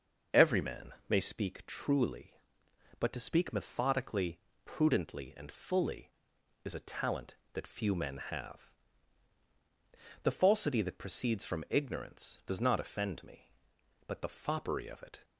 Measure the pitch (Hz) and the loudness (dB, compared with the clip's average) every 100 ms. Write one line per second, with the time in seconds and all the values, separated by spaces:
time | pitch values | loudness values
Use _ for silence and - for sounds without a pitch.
0 | _ _ _ 117 156 110 71 57 - - | _ _ _ 8 8 6 0 -6 -12 -18
1 | _ 101 - - 98 - - - - 143 | _ 2 2 0 -2 -2 -12 -6 0 2
2 | 98 60 - _ _ _ _ _ _ - | 2 0 -14 _ _ _ _ _ _ -4
3 | 120 120 - 165 - 107 - - 131 135 | -2 0 2 2 2 -2 -2 0 2 0
4 | - 104 90 82 _ _ - - 156 117 | 0 0 0 -4 _ _ -18 2 4 4
5 | 85 73 67 - 73 - - 185 117 58 | 0 -8 -10 -12 -14 -14 -2 0 0 -4
6 | - _ _ _ _ _ - - - - | -12 _ _ _ _ _ -6 -6 -6 -4
7 | 131 80 60 - _ - - - 107 92 | -2 -2 -6 -20 _ -8 -8 -2 0 2
8 | 71 67 - 73 53 - - _ _ _ | 0 -4 -6 -6 -8 -14 -20 _ _ _
9 | _ _ _ _ _ _ _ _ _ - | _ _ _ _ _ _ _ _ _ -20
10 | - - - - 185 208 151 123 90 - | -20 -2 -2 6 6 6 2 0 0 -4
11 | 95 - 123 110 - 82 76 135 139 76 | -6 -2 0 0 -2 -4 0 -2 0 -6
12 | 53 - - - - 92 127 110 - - | -6 -10 -12 -10 -6 0 2 2 -2 -2
13 | 101 85 - - _ _ _ _ _ _ | -2 -4 -10 -20 _ _ _ _ _ _
14 | - - - - - 156 - 73 57 55 | -10 -6 -6 -4 -2 -2 0 -2 -4 -12
15 | - - _ | -14 -16 _